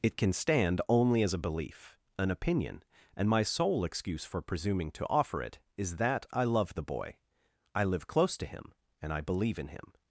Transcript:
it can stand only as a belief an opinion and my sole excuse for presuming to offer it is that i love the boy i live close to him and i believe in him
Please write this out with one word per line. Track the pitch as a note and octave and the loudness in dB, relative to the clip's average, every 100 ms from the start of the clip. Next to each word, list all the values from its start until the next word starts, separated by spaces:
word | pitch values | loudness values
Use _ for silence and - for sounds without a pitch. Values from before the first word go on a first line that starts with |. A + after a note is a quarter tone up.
it | A2+ - | 0 2
can | G2+ | 2
stand | F2+ - D3+ F2 F2+ - | 2 2 4 4 2 4
only | A#2+ B2 A#2 | 4 6 4
as | G2+ | 4
a | F2 | 2
belief | F2 D#2 D2+ - - _ _ - | -2 -2 -6 -10 -20 _ _ -2
an | F#2+ | 0
opinion | F#2 - E3+ C#2 - _ _ _ | 0 0 0 -2 -8 _ _ _
and | - G#2 | -2 2
my | A2 | 2
sole | G#2+ - F3+ D#3 | 2 0 0 0
excuse | F2 - - D#2 | -2 -4 -6 -6
for | - F2+ | -6 -8
presuming | - F2 F#2 F#2+ D#2 | -4 -4 0 0 -2
to | - - | -6 -2
offer | D3 C#3 D#2 | 0 0 -4
it | A#1+ - _ - | -6 -12 _ -8
is | F#2+ E2+ | -6 -2
that | A#2+ C3+ - | -2 -2 -4
i | B2 | -2
love | A#2+ A#2 G2 | 2 2 0
the | - | -4
boy | D2 C2 G1+ - _ _ _ _ _ | -6 -6 -8 -14 _ _ _ _ _
i | G#2 | 0
live | G2 F2+ - | 0 0 0
close | D#3 F#3 - | 2 2 0
to | |
him | C#2+ - - _ _ _ | -8 -10 -14 _ _ _
and | D#2 | -6
i | D#2 | -4
believe | D#2 F#2 A2+ E2 | -2 0 0 -2
in | C2+ | -8
him | - - _ _ | -12 -16 _ _